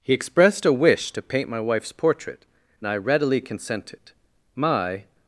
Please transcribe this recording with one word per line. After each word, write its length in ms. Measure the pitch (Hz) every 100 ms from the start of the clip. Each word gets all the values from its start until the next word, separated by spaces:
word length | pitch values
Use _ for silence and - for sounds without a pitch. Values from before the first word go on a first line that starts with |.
He 100 | -
expressed 520 | 127 - - 190 202
a 80 | 180
wish 380 | 127 160 110 -
to 140 | -
paint 260 | - 131 131
my 100 | 113
wife's 320 | 110 110 -
portrait, 540 | - 160 151 - 67 _ _ _ _
and 80 | 104
I 80 | 104
readily 440 | 101 147 143 131
consented. 720 | - 104 - 107 - - - _ _ _ _
My 540 | - 156 127 90 95 - _